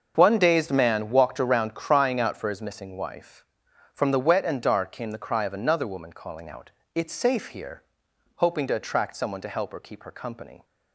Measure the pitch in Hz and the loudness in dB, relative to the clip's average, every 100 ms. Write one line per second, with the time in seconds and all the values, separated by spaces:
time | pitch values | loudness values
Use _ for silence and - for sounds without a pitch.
0 | _ - 185 226 175 165 147 135 120 110 | _ 6 6 8 6 4 2 2 4 2
1 | 107 127 127 - 123 120 110 110 - 143 | 2 4 4 0 0 2 0 -6 2 2
2 | 135 127 113 - 107 98 107 - 95 92 | 4 0 -2 -2 -6 -4 -8 -10 -14 -10
3 | 80 55 - - _ _ _ _ _ - | -10 -10 -18 -20 _ _ _ _ _ -4
4 | 139 135 135 180 175 135 123 104 95 - | 0 2 4 2 2 -2 0 0 -2 -8
5 | 113 107 - 113 101 98 123 160 120 92 | -8 -8 -4 -2 -2 -2 -2 0 -2 -8
6 | 82 - 92 80 82 - - _ _ 165 | -12 -14 -12 -12 -12 -14 -16 _ _ -6
7 | 165 - 240 254 - 104 71 76 _ _ | -6 0 0 0 -4 -12 -12 -12 _ _
8 | _ _ _ _ 170 - 131 113 - 131 | _ _ _ _ 0 0 -2 -2 0 -2
9 | 104 - 113 98 104 113 101 90 - 104 | -2 -4 -6 -6 -6 -6 -6 -8 -14 -16
10 | - - 123 117 69 65 _ _ _ | -16 -10 -10 -10 -16 -18 _ _ _